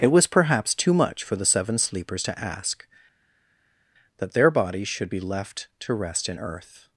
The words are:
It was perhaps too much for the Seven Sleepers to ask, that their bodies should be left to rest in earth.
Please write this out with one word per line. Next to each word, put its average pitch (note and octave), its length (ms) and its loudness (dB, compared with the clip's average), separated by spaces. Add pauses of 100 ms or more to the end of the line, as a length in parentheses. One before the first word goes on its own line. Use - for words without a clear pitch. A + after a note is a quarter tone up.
It B2+ 100 6
was F3 140 8
perhaps D3+ 480 2
too - 220 2
much - 280 0
for - 120 -2
the F#2+ 100 -6
Seven G#2 320 2
Sleepers F#2 460 -4
to - 180 -6
ask, - 480 -8 (1300)
that F#2+ 160 -4
their D3 180 6
bodies G2 360 -2
should - 220 -6
be F#2+ 120 -4
left F#2+ 480 -8 (120)
to - 140 -4
rest F#2+ 340 -4
in F2 100 -8
earth. - 600 -12